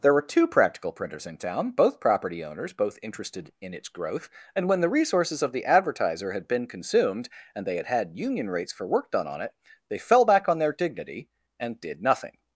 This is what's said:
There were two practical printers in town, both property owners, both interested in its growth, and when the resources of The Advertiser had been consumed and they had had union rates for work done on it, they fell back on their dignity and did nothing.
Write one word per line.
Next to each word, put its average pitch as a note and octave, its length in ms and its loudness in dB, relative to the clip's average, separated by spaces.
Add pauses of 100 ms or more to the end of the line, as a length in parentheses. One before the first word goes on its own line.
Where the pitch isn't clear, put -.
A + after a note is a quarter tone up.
There C#3+ 120 6
were C#3+ 100 4
two E4 240 4
practical F#2+ 440 2
printers D#2+ 360 -10
in E2 100 -12
town, A#2+ 340 -4
both E3 280 2
property F#2+ 440 0
owners, D#2 300 -10
both G#2 300 -2
interested - 480 -12 (100)
in F2+ 140 -12
its - 120 -14
growth, F2 440 -8 (240)
and F3+ 120 0
when F#3 140 2
the E3+ 80 4
resources F#3 540 0
of C3 80 -2
The B2+ 120 -4
Advertiser G2+ 680 2
had F#2+ 160 -6
been B2 180 0
consumed A#2+ 640 -2 (240)
and G2+ 140 -6
they F2+ 80 -2
had E2+ 100 -4
had G2 320 -2
union F3+ 320 -4
rates F2+ 240 -4
for F#2+ 140 -8
work G3+ 240 -2
done F2 160 -2
on D2 140 -6
it, G#2 100 -6 (380)
they G2+ 100 -6
fell B3 260 6
back G3 240 4
on E3 80 2
their D3+ 160 2
dignity G2 560 -6 (300)
and A#2 200 -6
did D#2 220 -10
nothing. - 360 0 (180)